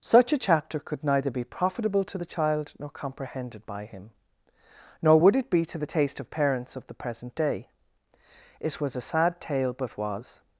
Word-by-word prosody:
Such 245 +5 +7
a - - +4
chapter 160 - +2
could 150 +1 -8
neither 140 -1 +2
be 125 -1 -4
profitable 195 - 0
to 190 - -3
the 175 -2 -6
child 155 -2 0
nor 145 0 -8
comprehended 130 -6 -8
by 100 -1 -8
him, 105 0 -15 0.9
nor 155 0 +8
would 185 +5 +8
it 265 -1 0
be 170 -3 +3
to 165 - -1
the 150 -1 -5
taste 145 -4 +1
of - - -9
parents 135 -5 0
of 130 - -9
the - - -13
present 120 0 -6
day. 155 -2 -1 0.9
It 155 -1 -2
was 140 -4 0
a 125 - +1
sad 170 +2 +2
tale, 135 -4 -1
but 125 -5 -6
was 105 +2 -6
145 Hz, 195 wpm, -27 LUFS, 125-165 Hz, 0.9 s, nor